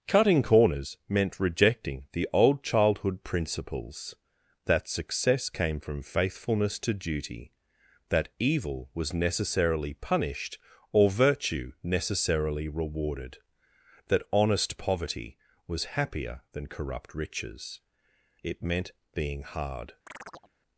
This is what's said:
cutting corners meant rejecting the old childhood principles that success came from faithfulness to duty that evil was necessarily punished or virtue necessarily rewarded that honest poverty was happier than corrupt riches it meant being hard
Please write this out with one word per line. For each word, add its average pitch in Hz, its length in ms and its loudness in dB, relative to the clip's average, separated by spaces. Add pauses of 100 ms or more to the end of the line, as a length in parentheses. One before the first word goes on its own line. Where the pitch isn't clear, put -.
cutting 196 360 6
corners 92 540 6 (100)
meant 98 320 0
rejecting 85 720 2
the 85 200 -2
old 127 300 6
childhood 104 600 2
principles - 920 -6 (500)
that 80 220 2
success - 640 -2
came 78 300 -2
from 73 220 -6
faithfulness 101 800 -2
to 113 140 -2
duty 73 600 -6 (560)
that 80 280 0
evil 87 560 -2
was 80 200 -4
necessarily 82 800 0
punished - 640 -4 (340)
or 104 180 8
virtue 95 640 0 (100)
necessarily 78 840 -2
rewarded 76 680 -4 (720)
that 98 160 2 (100)
honest 104 440 2
poverty 85 600 -4 (300)
was - 280 -6
happier 64 460 -6 (100)
than 73 160 -8
corrupt - 480 -8
riches - 640 -8 (640)
it - 180 -8
meant 85 300 -2 (220)
being 71 280 -4
hard 67 520 -8 (840)